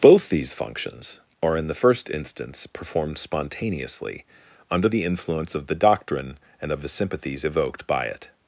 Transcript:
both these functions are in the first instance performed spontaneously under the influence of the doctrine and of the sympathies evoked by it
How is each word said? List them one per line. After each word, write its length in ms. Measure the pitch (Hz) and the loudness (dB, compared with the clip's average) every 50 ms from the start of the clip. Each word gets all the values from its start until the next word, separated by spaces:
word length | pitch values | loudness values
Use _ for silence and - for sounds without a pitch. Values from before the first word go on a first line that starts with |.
both 280 | - 135 180 208 - - | 12 12 10 10 6 0
these 220 | 95 78 67 64 | -2 -2 -2 -4
functions 680 | - - 62 55 60 - - - - 60 64 - - - _ _ _ _ - | -6 -6 -8 -8 -8 -10 -10 -10 -10 -10 -10 -10 -10 -12 _ _ _ _ 0
are 120 | 82 82 | 0 2
in 120 | 80 80 | 0 -2
the 80 | 78 78 | -4 -2
first 360 | - - 123 123 - - - | 4 4 4 4 4 -2 -4
instance 580 | - 78 73 - - - 62 60 - - - | -6 -4 -4 -6 -6 -6 -10 -8 -8 -10 -10
performed 500 | - - - 85 - - 85 76 78 76 | -10 -10 -14 -14 -4 -2 -2 -2 -2 -4
spontaneously 1040 | - - - - 78 73 69 - - 113 113 92 73 64 62 - - - 52 50 - - _ _ - - - - _ _ _ | -6 -6 -4 -4 -4 -4 -4 -6 -6 -4 -4 -4 -4 -2 -4 -4 -4 -4 -10 -10 -12 -18 _ _ -20 -20 -20 -20 _ _ _
under 160 | 87 90 92 | -2 2 2
the 160 | 110 110 113 82 | 2 2 0 -2
influence 520 | 87 90 87 - - 82 80 80 - - | -2 -4 -4 -4 -4 -4 -4 -4 -4 -6
of 120 | 76 71 | -8 -4
the 80 | 69 82 | -6 0
doctrine 640 | 82 101 104 104 - - - 73 67 67 65 69 - _ _ _ _ | 4 6 6 6 4 0 -4 -4 -4 -4 -8 -14 -16 _ _ _ _
and 100 | - 76 | -6 -6
of 120 | 76 69 73 | -6 -4 -2
the 40 | |
sympathies 560 | 71 - - 101 92 - 73 - 71 67 69 76 | -2 0 0 0 0 -2 -6 -6 -8 -6 -4 -4
evoked 420 | 78 76 80 73 65 - - - | -2 0 0 -2 -2 -4 -10 -4
by 200 | - 78 65 62 | -2 -2 -2 -2
it 260 | 53 50 - - - _ _ _ | -6 -10 -12 -16 -20 _ _ _